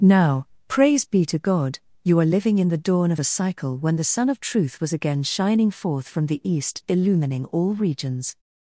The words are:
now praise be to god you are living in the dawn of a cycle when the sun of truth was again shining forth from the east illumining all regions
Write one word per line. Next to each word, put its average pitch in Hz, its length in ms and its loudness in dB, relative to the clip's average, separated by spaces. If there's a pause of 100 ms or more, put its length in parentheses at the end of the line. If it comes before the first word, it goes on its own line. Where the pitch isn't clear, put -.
now 170 440 4 (200)
praise 285 380 2
be 185 220 2
to 165 100 -4
god 156 400 -2 (260)
you 170 160 4
are 165 60 4
living 202 320 2
in 180 120 2
the 170 80 0
dawn 175 340 0
of 156 100 -2
a 147 60 -2
cycle 180 500 -4
when 156 220 0
the 160 80 -4
sun 247 240 0
of 269 100 -2
truth - 400 -2
was 160 140 -2
again 143 300 -2
shining 208 480 0
forth 143 360 -4
from 151 200 -2
the 151 120 -2 (100)
east 160 380 -4
illumining 170 600 0
all 180 260 -2
regions 139 640 -4 (260)